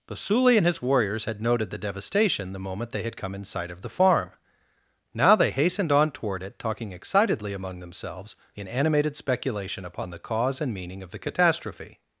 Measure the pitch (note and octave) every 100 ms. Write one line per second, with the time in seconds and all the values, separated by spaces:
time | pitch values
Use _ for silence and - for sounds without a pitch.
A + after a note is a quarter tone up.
0 | _ G2+ - A3+ B3+ A#3 E3+ E3+ B2 C3+
1 | G2+ A2 - G#2 A2+ A#2+ G#2 G#2 G2+ F#2+
2 | - G3+ G#3+ - F#2+ F#2+ F#2+ F#2+ A#2 G#2+
3 | G#2+ - F#2+ G2 G2 F#2 F2 F2 - -
4 | F#3+ C#3 F#2 _ _ _ _ _ _ _
5 | _ A2 D3 G#3 B2 A2 E3+ - E3 C#3+
6 | D3+ - A2 F#2 F#2+ - A2+ G#2+ G#2+ F2+
7 | - G3 G#3+ C3 G#2 G2 F#2+ F2+ F2 -
8 | F#2 E2+ G2+ - _ - G2 A#2+ D#3 D3+
9 | D3+ C#3+ - B2 C3 G#2 F#2+ - F#2 -
10 | A2 F2 - A2+ B2+ C3 C#3+ G2 F2 F#2+
11 | F#2 - - - F3 - G#2+ - E2 -
12 | _ _